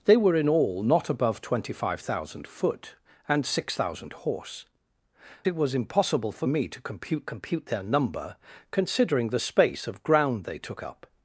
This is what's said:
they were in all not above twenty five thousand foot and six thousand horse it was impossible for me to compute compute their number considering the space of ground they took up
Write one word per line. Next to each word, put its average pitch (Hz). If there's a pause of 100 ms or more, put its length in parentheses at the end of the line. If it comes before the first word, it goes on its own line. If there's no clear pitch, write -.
they 214
were 196
in 151
all 120
not 135
above 120
twenty 120
five 90
thousand 80
foot - (320)
and 147
six -
thousand 85 (100)
horse - (800)
it 180
was 143
impossible 123
for -
me 139
to -
compute -
compute -
their 104
number 101 (320)
considering 156
the 120
space 127
of -
ground 143
they 85
took -
up - (180)